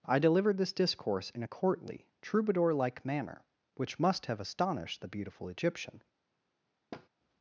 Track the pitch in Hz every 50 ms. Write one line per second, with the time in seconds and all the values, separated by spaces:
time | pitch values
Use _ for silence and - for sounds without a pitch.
0 | - - 127 143 151 160 160 190 202 214 202 190 190 180 - - 185 175 - -
1 | - 113 101 92 92 - _ 117 117 - - - - 190 180 - - - - -
2 | - _ _ _ - - - 214 220 214 185 180 170 165 156 143 127 127 - -
3 | _ 135 143 147 120 85 80 - _ _ _ _ _ _ _ - 127 - - -
4 | 156 185 180 - - - 117 104 98 - - - 175 190 165 101 82 - - -
5 | - 92 - 104 98 95 - - 95 92 90 - - 170 170 - - - - -
6 | _ _ _ _ _ _ _ _ _ _ _ _ _ _ _ _ _ _ - -
7 | - _ _ _ _ _ _ _